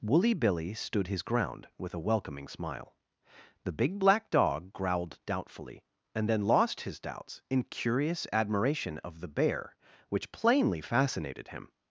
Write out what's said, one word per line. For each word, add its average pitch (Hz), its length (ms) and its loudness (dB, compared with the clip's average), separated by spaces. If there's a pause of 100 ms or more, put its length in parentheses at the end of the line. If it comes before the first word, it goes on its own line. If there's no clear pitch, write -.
Woolly 175 300 4
Billy 98 400 2
stood 101 340 -2
his 92 140 -2
ground, 69 460 -2 (100)
with 90 160 -6
a 90 60 -4
welcoming 80 480 -2
smile. 76 480 -8 (680)
The 92 60 0
big 147 280 0
black 196 320 4
dog 90 420 2
growled 90 540 -2
doubtfully, 82 560 -6 (320)
and 110 120 2
then 107 200 2
lost 160 420 2
his 82 100 -10
doubts - 520 -10
in 135 100 4
curious 139 720 -2
admiration 107 680 2
of 82 160 -10
the 85 80 -6
bear, 80 480 -2 (340)
which - 220 -2
plainly 220 500 2
fascinated 117 680 -2
him. 53 220 -12 (180)